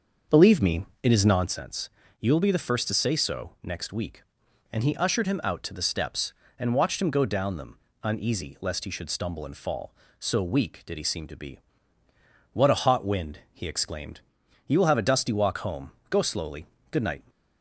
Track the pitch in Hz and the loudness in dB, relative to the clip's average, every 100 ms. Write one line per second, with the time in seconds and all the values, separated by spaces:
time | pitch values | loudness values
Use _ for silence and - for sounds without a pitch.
0 | _ _ _ 151 202 185 95 82 98 _ | _ _ _ 8 10 8 4 0 -6 _
1 | 123 113 104 95 90 - 69 - - _ | 4 6 6 4 2 -4 -8 -10 -12 _
2 | _ _ 113 156 202 180 - 120 - - | _ _ 0 2 2 0 -2 -2 0 -2
3 | 123 151 - 64 - _ 90 87 - 107 | 0 -2 -2 -4 -8 _ -8 -8 -6 -6
4 | 98 - _ _ _ _ _ 110 127 - | -8 -10 _ _ _ _ _ -2 -2 0
5 | 175 - 190 196 101 87 - 92 87 - | -2 0 -2 -2 -4 -4 -8 -6 -4 -2
6 | 78 - - _ _ _ 123 123 180 - | -4 -4 -6 _ _ _ -2 0 0 0
7 | 185 143 123 101 98 85 60 - _ _ | 0 0 0 0 -2 -6 -10 -18 _ _
8 | 107 107 113 104 73 - 92 90 98 - | -4 -2 -2 -4 -6 -6 -4 -4 -8 -10
9 | 80 - 90 80 73 - - 78 50 _ | -8 -6 -4 -6 -8 -8 -6 -6 -8 _
10 | _ _ - 110 90 127 101 - - 80 | _ _ -2 -2 0 0 -2 -6 -12 -6
11 | 76 82 73 73 71 65 _ _ _ _ | -6 -6 -10 -12 -14 -14 _ _ _ _
12 | _ _ _ _ _ - 143 113 131 127 | _ _ _ _ _ 2 4 6 4 2
13 | 98 98 78 73 _ - 85 - - 78 | 0 -2 -2 -12 _ -10 -6 -4 -4 -6
14 | 73 80 _ _ _ _ - 147 170 135 | -10 -16 _ _ _ _ 0 2 4 4
15 | 98 131 - 104 101 - 101 73 67 _ | 2 2 0 2 2 0 -6 -6 -10 _
16 | _ 202 - - 76 73 - _ _ 151 | _ 0 0 -4 -6 -8 -14 _ _ -2
17 | 104 71 _ _ _ _ | -2 -4 _ _ _ _